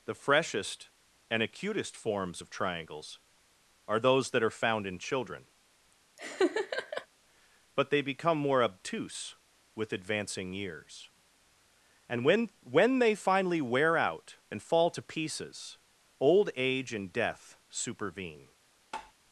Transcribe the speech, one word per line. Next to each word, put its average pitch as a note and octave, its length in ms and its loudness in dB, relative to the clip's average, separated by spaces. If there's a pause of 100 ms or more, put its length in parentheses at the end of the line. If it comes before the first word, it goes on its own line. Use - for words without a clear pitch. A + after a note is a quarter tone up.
The A2 100 -6
freshest - 720 2 (400)
and A2+ 140 2
acutest F3+ 520 -4
forms F#2+ 460 -4
of E2+ 100 -16
triangles D#2+ 720 -6 (640)
are G#2+ 140 2
those C3 300 4
that A#2 140 2
are A2 60 2
found A2 380 -2
in F2+ 100 -6
children, F2 480 -6 (2250)
but C#3 160 0
they D3 120 2
become C#3 340 0
more C#3 260 2
obtuse - 760 -4 (380)
with A2 200 -4
advancing G2 580 -6
years; F#2 560 -12 (960)
and A#2+ 200 -4
when G#3+ 240 4 (120)
when G3+ 360 4
they A3+ 160 4
finally F#3 480 2
wear C#3 340 2
out F#2+ 400 -2 (140)
and G#2+ 120 -8
fall E3 280 2
to - 100 -10
pieces, - 760 -10 (420)
old E3+ 340 6
age C3 380 -2
and G2 220 -6
death G2 420 -2 (140)
supervene. F2 760 -8 (840)